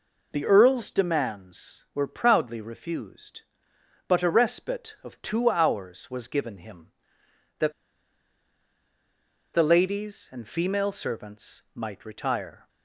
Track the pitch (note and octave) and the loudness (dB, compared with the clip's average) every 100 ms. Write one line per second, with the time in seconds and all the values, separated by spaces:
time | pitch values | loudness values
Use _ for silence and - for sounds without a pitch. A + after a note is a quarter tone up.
0 | _ _ _ D3 C#3+ G3+ B3 B3+ G#3+ - | _ _ _ -4 6 8 8 6 0 0
1 | F3 D#3+ B2 G2+ F#2 - - - _ C#3 | 2 0 0 -4 -10 -10 -8 -12 _ -6
2 | C#3+ - A#3+ G3+ B2 A2+ A2 A2+ - D#3+ | -4 0 4 4 2 -8 -10 -10 -6 -6
3 | G2+ - - - _ _ _ _ _ _ | -8 -12 -14 -14 _ _ _ _ _ _
4 | _ F3+ F3+ F#3+ A#3 - - G#2+ - - | _ 0 4 2 2 0 -4 -8 -8 -16
5 | B2 - - A3 A#3+ F3+ D#3+ A2 F#2 F2 | -18 -10 -4 0 0 4 2 2 -6 -12
6 | - B2+ A#2 C#3+ B2 G2 G2+ F2+ D#2+ _ | -8 -6 -2 -4 -4 -12 -16 -16 -20 _
7 | _ _ _ _ _ _ D3+ _ _ _ | _ _ _ _ _ _ -4 _ _ _
8 | _ _ _ _ _ _ _ _ _ _ | _ _ _ _ _ _ _ _ _ _
9 | _ _ _ _ _ F3+ D#3 E3+ F#3 G3+ | _ _ _ _ _ 0 4 4 2 -4
10 | G#3+ G3+ - B2+ A2 - F3+ G3+ G3+ - | -6 -8 -10 -12 -8 -4 -2 -2 -2 -2
11 | C3 A2+ G#2 G#2 - - _ B2 A2 G2+ | -4 -6 -8 -12 -12 -12 _ -10 -8 -8
12 | A2 - C3+ A#2 F2+ - _ _ | -12 -6 -2 -2 -4 -14 _ _